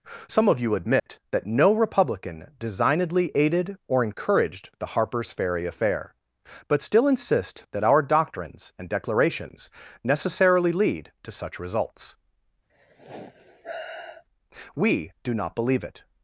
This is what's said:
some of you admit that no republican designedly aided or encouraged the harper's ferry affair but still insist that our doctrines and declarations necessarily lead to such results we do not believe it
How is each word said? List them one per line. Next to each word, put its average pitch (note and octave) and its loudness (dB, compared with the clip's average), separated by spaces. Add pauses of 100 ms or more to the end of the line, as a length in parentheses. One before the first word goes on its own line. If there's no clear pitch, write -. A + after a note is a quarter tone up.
(260)
some A3 4
of C#3+ 4
you A#2 0
admit G#2 0 (100)
that - -2
no C#3 4
republican C3+ -2
designedly D3+ 0
aided F3 2 (100)
or C3 2
encouraged G#2+ -2
the - -4
harper's A#2 -2
ferry F2 -2
affair F2 -2 (520)
but C#3+ 2
still A#3+ 4
insist D#3 0
that G2+ -4
our C3+ 6
doctrines D3 -2
and F#2 -12
declarations A2 -2 (340)
necessarily F3 2
lead E3 -2
to - -14
such - -10
results F2+ -6 (2500)
we D3 -2 (100)
do B2 -4
not G2 -4
believe A#2+ 0
it - -14 (180)